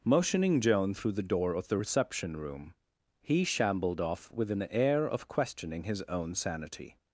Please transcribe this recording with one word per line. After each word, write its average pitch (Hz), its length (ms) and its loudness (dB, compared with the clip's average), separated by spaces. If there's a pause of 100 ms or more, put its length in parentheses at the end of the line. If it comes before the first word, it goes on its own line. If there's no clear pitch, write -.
Motioning 175 580 4
Joan 98 340 4
through 110 160 -2
the 98 180 -4
door 90 240 2
of 90 140 -4
the 104 100 0
reception 98 600 -2
room, 73 360 -8 (460)
he 170 240 2
shambled 92 560 0
off 85 320 -4
with 110 180 -2
an 101 200 0
air 143 360 2
of - 220 -4
questioning 85 560 -4
his 101 200 -4
own 87 300 -4
sanity. 80 640 -8 (180)